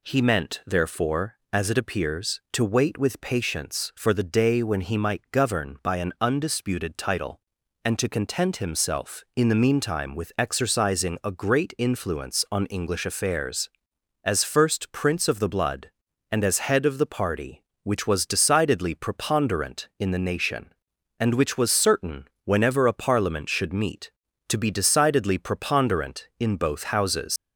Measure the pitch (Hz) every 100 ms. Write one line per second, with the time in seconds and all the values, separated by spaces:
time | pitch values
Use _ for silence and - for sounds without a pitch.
0 | - 135 123 107 76 - - 95 80 -
1 | 80 78 104 _ _ 101 101 113 117 104
2 | 78 80 104 - _ - 110 117 151 -
3 | 135 - - 123 - - 71 - - -
4 | 113 101 87 110 113 120 113 98 92 107
5 | 104 95 _ 131 135 90 69 71 90 90
6 | 87 - 120 139 151 - - 87 82 -
7 | - 90 73 71 _ _ _ _ 113 113
8 | 117 117 101 - 185 185 90 80 - 73
9 | - - - - 120 110 127 139 123 78
10 | 69 73 85 - 123 - 117 - 101 92
11 | 90 87 - 90 101 135 175 - 123 123
12 | - 76 65 - - 101 98 95 85 87
13 | 90 - 98 82 65 - - _ _ _
14 | _ _ - 101 - 151 156 - - -
15 | 147 170 - 110 101 95 76 67 - _
16 | _ _ _ 107 101 - - 135 143 135
17 | 147 - 92 71 67 65 _ _ 101 104
18 | - 98 - 101 - 147 160 101 90 80
19 | - - - 151 139 85 67 - - _
20 | 98 90 92 85 - - - _ _ _
21 | _ _ 120 120 139 - 117 - 220 214
22 | 85 71 67 _ - 101 120 135 123 -
23 | - 120 92 78 - - 90 95 104 -
24 | - _ _ _ - 110 110 98 95 156
25 | 151 139 98 95 - 107 - 143 127 87
26 | 69 - - _ 113 95 80 71 - 107
27 | 98 82 - - _